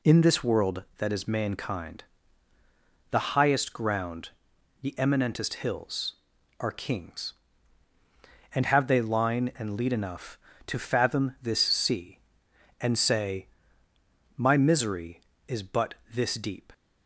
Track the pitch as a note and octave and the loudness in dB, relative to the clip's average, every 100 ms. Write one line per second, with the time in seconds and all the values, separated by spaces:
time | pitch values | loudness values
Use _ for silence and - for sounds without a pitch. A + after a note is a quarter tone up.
0 | D3+ E3 E3 D#3 A#2+ A2 G2 F#2 - - | 8 8 8 4 2 2 2 -2 -12 -6
1 | G#2+ G2+ - A2 G#2 G2 - F#2+ D#2+ E2 | -4 -4 -2 -2 -2 -4 -6 -8 -8 -14
2 | - _ _ _ _ _ _ _ _ _ | -20 _ _ _ _ _ _ _ _ _
3 | _ A#2 - C#3+ D3 C3+ - - A2 G2+ | _ -2 0 2 4 2 -2 -4 -2 -2
4 | F2+ E2 - _ _ _ _ _ C3+ - | -4 -10 -14 _ _ _ _ _ -8 -2
5 | C3+ C#3 B2 G#2+ G#2+ - B2+ F2 E2+ - | 0 2 0 -2 -8 -4 -4 -4 -8 -8
6 | - _ _ _ _ _ A#2 - - G#2 | -8 _ _ _ _ _ -6 -4 -6 -6
7 | E2 - - _ _ _ _ _ _ _ | -6 -14 -14 _ _ _ _ _ _ _
8 | _ _ - - _ C3 B2 C#3 C3 C3 | _ _ -20 -20 _ -4 2 2 4 2
9 | A2 A2 A2+ A#2 B2 - G#2+ G2+ B2 A#2+ | 2 0 2 0 -2 -4 -8 -4 -2 -2
10 | F#2+ F2 - - _ - - B2+ - B2+ | -4 -8 -16 -20 _ -20 -8 -8 0 2
11 | B2 C#3 C3+ - A#2+ A2 - - - G#2+ | 2 2 -2 -4 -4 -2 0 0 -2 -4
12 | F2 - _ _ _ _ _ _ B2 A2+ | -6 -20 _ _ _ _ _ _ -2 0
13 | - A2+ G2+ F#2+ - _ _ _ _ _ | 2 0 0 -6 -10 _ _ _ _ _
14 | _ _ _ - B2 C#3+ C#3 E3 A2+ F2+ | _ _ _ 0 4 6 6 4 0 -4
15 | E2+ E2+ _ _ - A#2+ F#2+ A#2+ A2 - | -8 -16 _ _ -8 -8 -2 -2 -2 -6
16 | _ A2+ A#2 A#2 G#2 F#2+ - - _ _ | _ -4 -4 -4 -8 -10 -16 -20 _ _